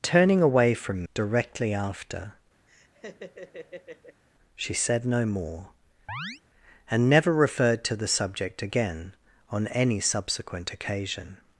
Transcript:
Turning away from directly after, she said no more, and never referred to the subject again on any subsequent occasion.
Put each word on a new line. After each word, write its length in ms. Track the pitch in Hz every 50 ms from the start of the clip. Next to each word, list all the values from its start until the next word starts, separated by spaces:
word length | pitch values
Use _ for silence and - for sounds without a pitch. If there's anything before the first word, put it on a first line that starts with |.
Turning 400 | - - - 175 180 190 196 190
away 320 | 170 143 127 127 120 120 117
from 320 | - - - 98 92 87 - _
directly 600 | 110 107 101 110 120 113 - - - 123 110 104
after, 600 | 101 101 98 95 - - _ - 90 87 107 - _ _ _ _ _ _ _ _ _ _ _ _ _ - 208 - _ 196 180 _ 196 185 - _ 175 156 _ 180 175 _ - 160 _ _ - _ _ _ _ _ _ _ _ _
she 180 | - - -
said 320 | 101 - - - 120 117 120
no 220 | 123 123 120 117
more, 420 | 110 101 98 85 78 82 82 95 - _ _ _ _ _ _ _ - 988 - - - - - _ _ _ _ _ - - _ _ -
and 200 | 113 117 120 127
never 240 | 143 156 156 180 165
referred 500 | 156 147 131 - - 131 117 117 113 -
to 140 | - 117
the 100 | 104 110
subject 560 | 98 - - 110 95 98 - 98 92 - - 104
again 500 | 101 - 123 113 95 82 80 82 95 - _ _ _ _ _ _ _
on 180 | - 104 107 -
any 300 | - 123 127 127 113 98
subsequent 720 | - - - 107 92 - - - - - - 90 87 -
occasion. 720 | - - - - 104 98 98 95 - - 87 87 95 - _ _ _